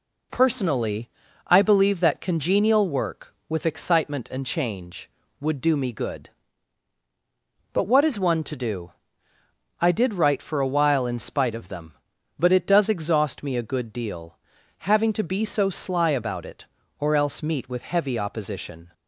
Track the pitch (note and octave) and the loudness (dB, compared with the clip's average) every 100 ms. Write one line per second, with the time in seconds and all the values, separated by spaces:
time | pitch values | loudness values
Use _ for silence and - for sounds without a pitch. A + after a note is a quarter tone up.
0 | _ _ _ - B3+ - F#3 C3+ A2+ G#2 | _ _ _ 2 2 2 -2 0 0 -2
1 | A#2+ _ _ _ - F#3 G3+ G3+ G3 F#3 | -6 _ _ _ 2 4 6 4 4 4
2 | E3 - - E3 C#3 G3+ G#3+ A3 G3 C#3 | 2 0 -2 -2 2 2 4 2 2 0
3 | G#2 - - _ _ D#3+ E3 - - E3 | -2 -6 -20 _ _ -2 -2 -4 0 0
4 | - C#3+ - C3+ C3+ - B2 G2 F2 F2+ | 0 -6 -6 -6 -4 -2 -2 -4 -10 -14
5 | - _ _ _ D3 D3 D#3+ D3+ C3 A2+ | -18 _ _ _ -4 0 0 0 -2 -2
6 | A2+ D#2 D2+ _ _ _ _ _ _ _ | -4 -6 -14 _ _ _ _ _ _ _
7 | _ _ _ _ _ _ _ G#3 F#3 C4 | _ _ _ _ _ _ _ -4 2 2
8 | D4+ G#3+ F#3 E3 D#3 C3 A#2+ G2 F2 _ | 2 0 0 0 -2 -4 -4 -4 -8 _
9 | _ _ _ _ _ _ _ _ F3 F3 | _ _ _ _ _ _ _ _ 0 2
10 | B3 G3 D3+ C#3+ - D3 C3+ C#3+ D3 C#3+ | 0 2 2 2 -4 -2 0 2 2 2
11 | B2 A#2+ - C#3+ C3 A2 F#2 F2+ E2 _ | 0 -4 -4 -2 -2 -2 -8 -10 -10 _
12 | _ _ _ - E3+ F#3 F3+ G3 G#3 F#3 | _ _ _ 0 2 2 6 4 4 -2
13 | D#3 D#3 D3+ - C#3+ B2 A2+ B2+ A#2 A#2+ | 0 0 0 -2 -4 -4 -2 -4 -4 -4
14 | A2+ F2 E2 _ _ _ _ _ F#3 G#3 | -4 -6 -10 _ _ _ _ _ 0 2
15 | A3 G#3+ E3 F#3+ A3 - G3 - - F3 | 2 0 -2 -2 -2 0 -2 -2 -4 0
16 | E3 C3+ G#2+ F#2 E2 - - _ _ _ | 2 0 -2 -6 -8 -14 -20 _ _ _
17 | D3+ D3+ D3 - D#3 D3+ - B2 - F3 | 0 2 0 -2 -4 -4 -4 -8 -2 -2
18 | C#3 A#2 G#2 A2+ G2+ G2 - E2 E2+ _ | 0 -2 -2 -4 -6 -6 -8 -14 -16 _